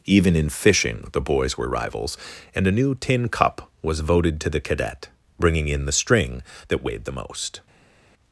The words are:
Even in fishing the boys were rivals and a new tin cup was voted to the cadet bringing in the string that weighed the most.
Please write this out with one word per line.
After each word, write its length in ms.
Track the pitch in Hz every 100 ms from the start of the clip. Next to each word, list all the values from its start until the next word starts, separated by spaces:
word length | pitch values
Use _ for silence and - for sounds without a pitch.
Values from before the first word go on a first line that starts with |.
Even 300 | - 98 92
in 140 | 80 76
fishing 580 | - 107 92 64 55 -
the 100 | 71
boys 360 | 65 69 64 -
were 120 | 62
rivals 480 | 60 57 55 62 - - - -
and 100 | - 95
a 40 |
new 240 | 104 139
tin 340 | 131 - 123 120
cup 400 | - - - - _
was 180 | 80 76
voted 400 | 78 87 82 76
to 80 | 82
the 100 | 71
cadet 480 | - 71 57 - - _ _ -
bringing 280 | 85 80 73
in 180 | 71
the 60 | 71
string 520 | - - 120 67 64 - - -
that 160 | -
weighed 220 | 65 53
the 80 | -
most. 500 | 67 50 - - - _ _ _ _ _ _ _